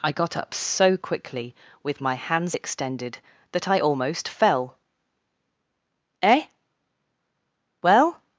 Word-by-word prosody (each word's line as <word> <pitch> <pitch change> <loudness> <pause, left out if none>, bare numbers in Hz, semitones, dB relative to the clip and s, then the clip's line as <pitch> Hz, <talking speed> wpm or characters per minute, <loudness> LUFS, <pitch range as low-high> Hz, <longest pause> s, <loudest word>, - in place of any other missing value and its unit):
I 155 - +2
got 170 +3 -3
up - - -7
so 190 -1 +3
quickly, 125 -8 -7 0.3
with 145 0 -5
my 130 -1 -1
hands 165 +6 -2
extended, 130 -3 -6 0.3
that 180 0 -3
I 195 0 +3
almost 145 0 -1
fell. 130 -13 +1 1.4
Eh! 245 +10 +5 1.3
well? 335 +2 +5
150 Hz, 105 wpm, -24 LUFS, 130-185 Hz, 1.4 s, Eh